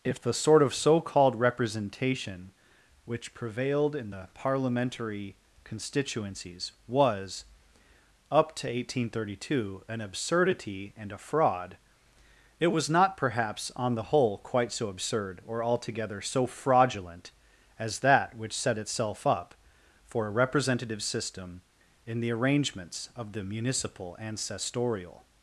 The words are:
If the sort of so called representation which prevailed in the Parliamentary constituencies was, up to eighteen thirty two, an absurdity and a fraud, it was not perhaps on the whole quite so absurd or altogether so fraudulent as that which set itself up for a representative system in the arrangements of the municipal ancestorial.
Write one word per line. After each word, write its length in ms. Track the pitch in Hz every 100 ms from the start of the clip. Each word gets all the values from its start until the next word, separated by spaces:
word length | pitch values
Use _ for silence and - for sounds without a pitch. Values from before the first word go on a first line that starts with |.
If 180 | - -
the 120 | 120
sort 300 | 113 - 156
of 100 | 139
so 260 | - 147 165
called 360 | 160 143 135
representation 1160 | 110 123 - 117 110 101 - 131 131 - 92 92 _ _ _ _ _
which 280 | - 117 -
prevailed 640 | - 117 107 135 143 147
in 160 | 147 110
the 200 | 98 92
Parliamentary 1000 | - 135 135 131 123 123 - 113 104 98 - _ _
constituencies 1080 | - 107 - 143 139 120 101 95 90 87 - _ -
was, 580 | 127 135 98 98 - - - _ _ _ _ _ _ _
up 240 | 143 156 -
to 120 | 127
eighteen 400 | 120 120 131 113
thirty 440 | 117 104 98 -
two, 300 | 143 101 95 -
an 100 | 113
absurdity 920 | 104 95 - 170 180 - 110 98 101
and 160 | - 104
a 60 | 101
fraud, 600 | - 147 147 90 92 98 _ _ _ _ - _ _ _
it 80 | 170
was 200 | 160 139
not 280 | 170 190 -
perhaps 560 | 131 110 107 107 -
on 200 | - 123
the 80 | 117
whole 340 | 110 151 117 98
quite 340 | - 127 120
so 160 | - 110
absurd 540 | 92 - 117 98 90
or 180 | 104 113
altogether 580 | 117 120 - 110 107 101
so 260 | - 135 123
fraudulent 840 | - 139 127 131 104 87 85 - _ _ _ _ -
as 220 | 113 101
that 380 | 131 127 98 120
which 200 | 110 -
set 200 | 131 110
itself 500 | 104 - 110 98 143
up 260 | 98 87 - _ _ _ _ _
for 200 | 120 107
a 40 |
representative 720 | 104 127 151 131 120 117 107
system 580 | - 117 - - 92 90 _ _ _ _ -
in 140 | 117
the 100 | 117
arrangements 800 | 113 131 143 135 98 85 - - -
of 160 | 104
the 100 | 107
municipal 720 | 95 110 120 127 107 - 90 85
ancestorial. 1040 | 110 107 - 98 - 123 120 104 87 - _ _